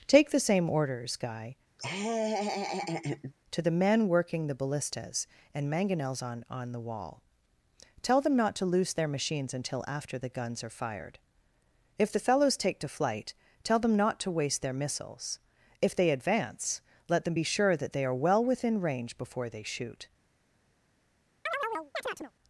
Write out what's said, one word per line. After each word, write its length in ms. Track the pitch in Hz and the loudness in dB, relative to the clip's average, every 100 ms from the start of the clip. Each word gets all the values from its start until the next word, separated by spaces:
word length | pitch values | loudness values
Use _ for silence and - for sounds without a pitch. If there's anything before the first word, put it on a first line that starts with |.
| - | 8
Take 240 | 277 294 | 8 8
the 80 | 277 | 2
same 300 | - 190 165 | 4 2 4
orders, 460 | 156 143 123 120 | 2 0 -2 -6
Guy, 420 | - 123 113 113 - _ _ 123 185 214 226 220 214 208 175 196 190 - 165 143 - 135 - _ | -8 -8 -8 -12 -16 _ _ -8 -4 -2 0 0 -2 -2 -4 -4 -4 -4 -4 -4 -6 -8 -16 _
to 100 | - | -2
the 80 | 165 | 0
men 380 | 165 190 226 214 | 2 4 4 6
working 400 | 170 175 165 151 | 4 2 -2 -2
the 60 | |
ballistas 720 | 135 135 143 - 120 104 - - - _ | -2 -2 -2 -4 -8 -6 -8 -8 -18 _
and 160 | 147 143 | -6 -2
mangonels 520 | 160 202 175 131 127 | 0 0 0 -2 -4
on 220 | 123 117 117 | -6 -8 -8
on 220 | 127 123 | -8 -6
the 80 | 120 | -8
wall. 420 | 113 110 85 - _ _ _ _ _ _ - - | -8 -8 -10 -14 _ _ _ _ _ _ -20 -8
Tell 180 | - 262 | 2 4
them 160 | 294 262 | 6 4
not 200 | 214 - | 2 0
to 100 | 185 | 2
loose 280 | 180 180 | 2 2
their 140 | - 156 | 0 -2
machines 460 | 139 - 151 135 | -2 -2 -2 -4
until 300 | 131 127 131 - | -6 -4 -6 -4
after 300 | 147 - 127 | -8 -6 -8
the 100 | 127 | -6
guns 340 | 127 120 117 | -6 -6 -6
are 80 | 113 | -10
fired. 480 | - 120 101 78 - _ _ _ _ _ _ _ - | -8 -6 -6 -12 -16 _ _ _ _ _ _ _ 0
If 140 | 208 | 0
the 80 | 208 | 2
fellows 360 | - 262 285 - | 2 4 4 4
take 240 | 196 - | -2 -2
to 80 | 147 | -10
flight, 460 | - 139 107 - - _ _ | -2 -2 -2 -10 -18 _ _
tell 160 | - 226 | 0 2
them 160 | 233 214 | 4 4
not 240 | 208 - | 2 0
to 100 | 196 | -2
waste 320 | 165 147 - | 0 0 0
their 120 | 139 | -4
missiles; 640 | 131 143 - - - - - _ _ _ _ | -2 -4 -4 -10 -12 -10 -10 _ _ _ _
if 120 | 190 | 0
they 160 | - 175 | 4 4
advance, 680 | 135 180 214 117 - - - _ _ - | 4 2 0 -2 -6 -6 -6 _ _ 0
let 160 | 170 175 | 0 2
them 80 | |
be 120 | 165 | 0
sure 320 | 151 - 202 165 | 0 2 4 2
that 160 | 131 | 0
they 140 | 139 135 | -2 0
are 80 | |
well 300 | 127 160 208 | 2 4 4
within 360 | 240 247 233 220 | 4 2 0 0
range 380 | 170 127 120 - | 0 -2 -6 -8
before 320 | 120 - 120 | -8 -6 -6
they 140 | 110 | -8
shoot." 440 | 104 - 120 - - _ _ _ _ _ _ _ _ _ _ _ _ _ 311 539 480 349 294 - 508 - 285 _ | -8 -6 -8 -10 -20 _ _ _ _ _ _ _ _ _ _ _ _ _ -6 -4 -2 -4 -6 -6 -6 -8 -12 _